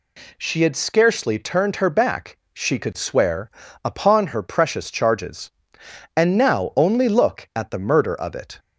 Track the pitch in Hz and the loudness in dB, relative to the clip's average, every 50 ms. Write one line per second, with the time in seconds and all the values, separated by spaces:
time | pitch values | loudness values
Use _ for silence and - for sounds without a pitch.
0 | _ _ _ - - - _ _ - - - 160 165 160 139 - - - - 220 | _ _ _ -20 -20 -20 _ _ -10 -6 0 2 2 2 0 -2 -8 0 2 4
1 | 226 233 - - - 123 107 104 _ - - 180 202 208 190 - 196 180 147 214 | 4 4 2 0 -2 -2 -2 -2 _ -2 -2 -2 -2 -2 -2 -2 -2 0 2 2
2 | 247 233 82 - - - - _ _ _ _ - - - 143 110 - 113 92 - | 0 0 -2 -6 -10 -14 -20 _ _ _ _ -8 -4 -4 -4 -2 -4 -8 -8 -6
3 | - - - 127 104 90 80 92 110 _ _ - - - - _ _ 123 - - | -10 0 2 2 2 2 0 -4 -8 _ _ -20 -20 -20 -20 _ _ -8 -8 0
4 | - 196 214 214 202 143 - 113 95 - - - 165 - - 101 - - - - | 4 4 4 4 2 0 -4 -6 -6 -2 0 0 0 0 -2 -8 -8 -8 -4 0
5 | 120 113 113 101 92 76 - - - - _ _ _ _ _ _ - - - - | 2 2 2 0 -4 -12 -12 -16 -18 -18 _ _ _ _ _ _ -20 -20 -20 -20
6 | - _ _ 160 170 175 185 208 262 254 147 101 92 - _ 131 156 190 220 247 | -20 _ _ 2 2 2 4 4 2 2 2 0 -2 0 _ 2 2 2 2 2
7 | 262 233 202 233 180 98 - - - _ _ 113 107 - - 95 95 110 147 160 | 2 2 2 2 2 0 -2 -8 -20 _ _ -8 -6 -6 -6 -6 -2 2 2 2
8 | 123 101 85 - 82 85 80 64 64 - - - _ _ _ | 2 0 -4 -6 -6 -8 -8 -12 -14 -14 -20 -20 _ _ _